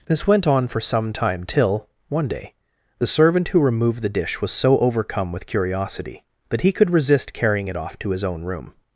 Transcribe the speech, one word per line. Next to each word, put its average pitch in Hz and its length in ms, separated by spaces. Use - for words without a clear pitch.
This - 200
went 202 200
on 131 200
for - 120
some 110 340
time 92 300
till, 107 440
one 151 180
day, 67 260
the 120 80
servant 170 420
who 180 100
removed 117 420
the 110 80
dish 95 320
was 101 100
so 131 280
overcome 110 520
with 85 140
curiosity, 95 800
that 120 120
he 190 100
could 190 180
resist 147 440
carrying 104 340
it 92 80
off 82 240
to 104 100
his 95 140
own 87 200
room. 85 300